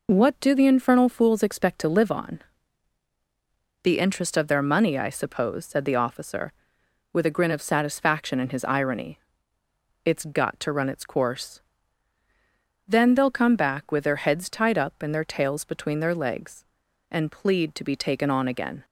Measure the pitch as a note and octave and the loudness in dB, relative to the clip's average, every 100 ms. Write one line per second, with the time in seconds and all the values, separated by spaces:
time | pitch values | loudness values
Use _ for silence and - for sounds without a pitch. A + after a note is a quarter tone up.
0 | - F#3 C4 - C4+ C#4 C4+ C4 - B3+ | 4 4 4 4 2 4 6 4 4 4
1 | B3 - A#3 A3 G#3 - F#3 - D#3 F3 | 4 4 2 4 0 0 -2 0 0 2
2 | A3 C#3 - E3+ - _ _ _ _ _ | 2 -2 -6 -14 -16 _ _ _ _ _
3 | _ _ _ _ _ _ _ _ F3+ - | _ _ _ _ _ _ _ _ 0 2
4 | F#3+ - F3 E3 D3+ C#3+ C#3+ D#3+ A3 C3+ | 0 -2 -2 -2 0 0 2 2 2 0
5 | G#2+ - C#3+ - A#2 - - D3 C#3 B2 | -6 -6 -8 -4 -4 -4 -6 -4 -2 0
6 | A#2 - - - - _ _ _ _ _ | -2 -6 -10 -8 -10 _ _ _ _ _
7 | _ F3 E3 D3+ E3+ D#3 - D3+ D3 - | _ -2 0 0 0 -2 -2 -2 -2 -2
8 | E3 D3+ - C3 B2+ C3 - C#3 C3 A2+ | -2 -2 -4 -4 -4 -4 -2 -2 -2 -4
9 | - - _ _ _ _ _ _ _ _ | -10 -16 _ _ _ _ _ _ _ _
10 | - D#3+ D#3 D3 B2+ - - D3 C3+ - | -2 -2 -4 -2 -2 -4 -4 -2 -4 -6
11 | - C#3 B2 B2+ - - _ _ _ _ | -6 -2 -2 -2 -12 -16 _ _ _ _
12 | _ _ _ _ _ _ _ _ - A3+ | _ _ _ _ _ _ _ _ 0 4
13 | A#3+ B3 C4+ - A#3+ A3+ C#3+ C#3 - D3+ | 6 4 2 2 2 4 0 -2 -4 -2
14 | D3 C#3+ - D3+ F#3 - A3+ G3 C#3+ _ | 0 0 0 -2 -4 -2 0 0 -2 _
15 | D3+ D#3 D#3 - C#3 D3 - E3 - D3+ | -6 -4 -6 -2 -2 -2 -8 -8 -4 -2
16 | E3 F3 C3 - - - _ _ _ _ | -2 -2 -4 -6 -12 -20 _ _ _ _
17 | _ E3+ D#3 - G3+ F#3 D#3 - - C#3 | _ -4 -4 -2 0 0 -2 -6 -6 -4
18 | - C3+ C#3+ C3 B2+ B2 D2 C#3+ - | -4 -2 0 0 -2 -4 -8 -10 -16